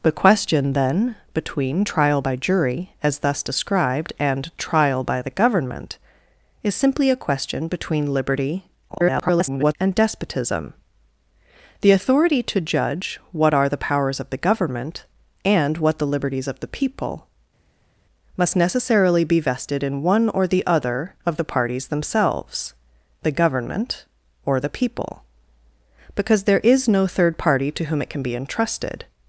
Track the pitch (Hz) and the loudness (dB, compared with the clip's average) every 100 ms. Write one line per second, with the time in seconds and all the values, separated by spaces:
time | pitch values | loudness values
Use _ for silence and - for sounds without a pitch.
0 | 165 - 190 214 - 151 139 139 131 165 | 0 4 4 4 2 0 2 2 2 2
1 | 247 220 _ - - - 131 156 208 - | -2 -4 _ -6 -4 -4 -2 0 -2 2
2 | 147 143 135 127 - 190 131 127 185 _ | 2 2 0 -4 0 0 0 -2 -8 _
3 | 147 143 143 143 - - - 196 135 135 | -2 0 -2 -2 -4 -6 0 0 2 0
4 | 165 - 143 135 139 - - 160 147 131 | -4 -4 -2 -2 -6 -10 -2 2 2 2
5 | 123 127 127 - 240 208 127 139 - - | -2 -2 -4 0 2 2 -2 -8 -12 -16
6 | _ _ _ _ _ _ 208 - 277 262 | _ _ _ _ _ _ -4 0 0 2
7 | 269 254 - 139 - 135 165 175 - 156 | 0 0 -2 -4 -4 -6 -4 -6 -2 0
8 | 147 139 131 135 135 180 _ _ _ - | 0 -2 0 -2 -2 -4 _ _ _ -2
9 | 175 - - 170 143 135 147 - 190 185 | 0 0 0 0 0 0 0 2 0 2
10 | 220 - - 135 120 87 73 - _ _ | 0 -2 -6 -6 -2 -4 -6 -14 _ _
11 | _ _ _ _ _ - - _ 196 190 | _ _ _ _ _ -20 -20 _ 4 4
12 | - 269 330 277 233 202 160 147 120 156 | 4 2 4 2 0 -4 0 -2 -2 -4
13 | - - _ 156 156 143 139 143 - 143 | -8 -12 _ 0 2 4 2 -2 -2 0
14 | 139 135 135 127 175 220 156 123 131 - | 0 -4 -6 -2 0 0 0 -2 -6 -10
15 | - _ _ _ 190 202 143 156 156 156 | -20 _ _ _ 0 2 2 2 0 0
16 | 143 143 139 131 131 - - - 269 - | -2 0 -2 -4 -6 -8 -10 -4 -6 -4
17 | 123 - _ _ _ _ _ _ _ _ | -8 -8 _ _ _ _ _ _ _ _
18 | _ _ _ - 175 185 175 254 - 220 | _ _ _ -2 0 2 2 0 2 4
19 | 185 170 160 165 151 123 - 139 139 139 | 4 4 4 2 2 -4 -4 -4 -2 -2
20 | 160 214 226 - 185 185 - 165 127 123 | 2 2 2 0 0 0 2 0 0 -4
21 | 170 _ - 156 160 - 120 127 - 147 | -6 _ -4 -4 -2 0 0 -4 -4 -6
22 | 151 220 175 76 - - - _ _ _ | -2 0 2 0 -6 -12 -12 _ _ _
23 | _ _ 160 143 170 131 120 - 247 - | _ _ -4 2 2 0 -4 -6 -6 -8
24 | _ _ _ _ - 131 120 - 247 - | _ _ _ _ -2 0 -2 -2 -4 -2
25 | - - _ _ _ _ _ _ _ _ | -8 -10 _ _ _ _ _ _ _ _
26 | - - 190 214 196 196 226 262 247 196 | -8 -6 2 2 4 4 6 4 4 2
27 | 190 - 170 165 165 135 139 - 151 151 | 2 2 2 2 2 2 0 -4 -4 -2
28 | - 147 127 120 139 - 226 - - - | -4 -4 -4 -4 -6 -2 -2 -2 -6 -8
29 | - _ | -14 _